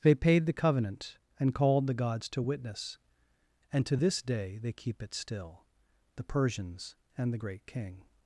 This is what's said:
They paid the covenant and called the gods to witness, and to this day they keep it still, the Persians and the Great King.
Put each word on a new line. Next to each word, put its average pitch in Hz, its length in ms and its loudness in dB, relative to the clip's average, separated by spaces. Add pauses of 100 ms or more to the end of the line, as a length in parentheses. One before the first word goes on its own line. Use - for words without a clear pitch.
They 151 120 8
paid 165 300 4
the 160 80 0
covenant 120 640 0 (220)
and 135 160 4
called 139 320 4
the 135 60 0
gods 117 360 -2
to - 120 -4
witness, 123 580 -6 (720)
and 135 140 2
to 139 100 2
this 156 280 2
day 104 360 -4
they 113 140 -4
keep - 300 -6
it - 120 -12
still, 95 500 -8 (520)
the - 80 -8
Persians 104 720 -2 (200)
and 120 160 -2
the 117 60 -6
Great 104 300 -8
King. 92 400 -10 (180)